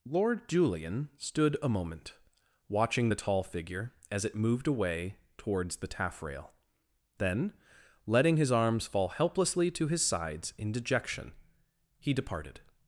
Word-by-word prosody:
Lord 215 - +1
Julian 140 - +1
stood 150 0 +2
a 145 - 0
moment, 85 - -4 0.5
watching 115 +3 +2
the 105 -2 +2
tall 100 -2 +1
figure 95 +6 -7 0.2
as 100 - -1
it - - -2
moved 115 +7 +1
away 90 - -1 0.2
towards 90 -5 -2
the - - -8
taffrail. - - -6 0.7
Then 170 - 0 0.5
letting 130 +9 +6
his 145 -5 +4
arms 115 -1 +3
fall 95 -2 0
helplessly 175 - +2
to 160 -2 -1
his 170 0 +1
sides 85 - +1
in 105 0 -4
dejection, 120 +1 -2 0.6
he 145 -2 0
departed. 90 - -5
115 Hz, 135 wpm, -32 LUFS, 95-150 Hz, 0.7 s, letting